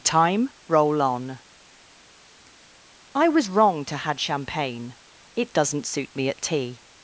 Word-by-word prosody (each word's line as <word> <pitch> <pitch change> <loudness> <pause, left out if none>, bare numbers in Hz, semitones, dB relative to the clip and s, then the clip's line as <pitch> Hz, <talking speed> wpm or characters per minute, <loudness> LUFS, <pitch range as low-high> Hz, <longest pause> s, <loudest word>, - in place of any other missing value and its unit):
Time 175 +10 +4 0.2
roll 150 -2 +4
on. 130 -1 -2 1.7
I 300 +4 +5
was 320 - +3
wrong 190 -7 +4
to 145 - -6
had 150 -2 -3
champagne. 130 -4 -4 0.4
It 240 0 -3
doesn't 145 -2 +1
suit 140 -2 -5
me 135 -1 -1
at 140 - -4
tea. 125 -7 -3
150 Hz, 130 wpm, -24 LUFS, 135-175 Hz, 1.7 s, I